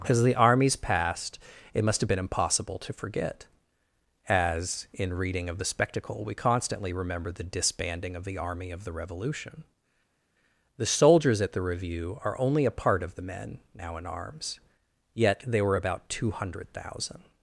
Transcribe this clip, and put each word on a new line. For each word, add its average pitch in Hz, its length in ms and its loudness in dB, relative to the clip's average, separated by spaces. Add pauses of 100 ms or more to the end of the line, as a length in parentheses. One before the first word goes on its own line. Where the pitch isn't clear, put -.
As 117 160 6
the 123 120 6
armies 127 400 6
passed - 640 -2 (340)
it 113 100 2
must 107 180 2
have 117 60 0
been 98 120 0
impossible 90 600 -2
to - 140 -10
forget - 520 -6 (800)
as 87 680 0
in 92 200 -4
reading 90 360 -2
of 85 80 -6
the 98 80 -6
spectacle 107 600 -4
we 110 100 -6
constantly 107 560 0
remember 87 400 -4
the 87 140 -8
disbanding 87 720 -4
of 87 100 -8
the 95 120 -8
army 87 340 -6
of 92 120 -10
the 90 80 -8
Revolution. 90 720 -8 (1160)
The 117 80 -2
soldiers 147 560 6
at 95 100 0
the 98 100 -2
review 87 600 -4
are 104 140 -2
only 135 280 4
a 113 60 2
part 98 300 2
of 87 140 -8
the 90 60 -10
men 101 380 -10 (140)
now 85 240 -8
in 85 80 -10
arms, 87 540 -8 (540)
yet 107 320 2
they 117 140 2
were 101 160 4
about 90 320 -2
two - 220 -2
hundred 95 420 -6
thousand. - 520 -10 (180)